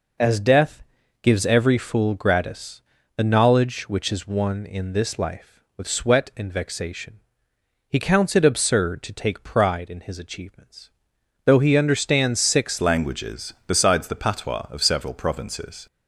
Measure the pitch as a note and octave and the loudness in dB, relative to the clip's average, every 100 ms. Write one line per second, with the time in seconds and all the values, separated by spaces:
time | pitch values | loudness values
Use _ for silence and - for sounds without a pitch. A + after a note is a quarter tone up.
0 | _ _ A#2 A2 G#2 C3+ D3+ - - _ | _ _ 0 2 4 4 4 -4 -20 _
1 | _ _ B2 G#2 G2 A#2 B2+ B2 - A#2 | _ _ 2 2 4 4 4 0 0 -2
2 | G#2+ G2+ G2+ F2+ F2+ - - - _ _ | 0 0 2 2 0 -12 -16 -20 _ _
3 | _ - A2 A2 A#2+ B2+ B2+ - - G2 | _ -4 2 6 6 4 2 -4 -6 -6
4 | - F#2+ G2+ G2+ G2+ G2+ G#2 F#2+ F#2 F#2+ | -4 -6 -4 -2 -2 -4 -8 -8 -4 -4
5 | A2+ - E2+ D#2+ _ _ _ - F#2+ - | -4 -4 -6 -6 _ _ _ -14 -8 -4
6 | A#2 B2+ - - G2 F2+ F2+ - E2+ F2 | 2 2 2 -12 -8 -8 -8 -10 -10 -10
7 | - G#2+ _ _ _ _ _ _ _ C3+ | -16 -20 _ _ _ _ _ _ _ -4
8 | - G3 G3 F#3+ D#3 B2 - A#2 E2+ F#2+ | 2 2 4 4 4 2 0 0 0 -6
9 | - - A2 F#2 - A#2 G2 F2 F2 F2+ | -12 -4 -4 -4 -4 0 2 0 -10 -12
10 | - F2 E2 - F2+ _ _ - - _ | -12 -14 -14 -14 -16 _ _ -20 -20 _
11 | _ _ _ _ - C3+ D3 C#3+ D3 C#3 | _ _ _ _ 4 4 6 2 2 -2
12 | - C#3+ C3 A#2+ - D3 - - F2 E2 | 0 0 2 0 0 0 -2 -2 0 2
13 | D2 - G#1+ A#1 - - - F2 G2 F2 | 0 -4 -10 -12 -16 -18 -2 2 2 2
14 | - - A2+ - - A1 - C#2+ - D2+ | -2 -6 -6 -6 -8 -8 -10 -4 -2 -2
15 | C#2 - E2 D2+ G#2+ - - - - _ | -6 -6 -4 -4 -8 -12 -14 -16 -20 _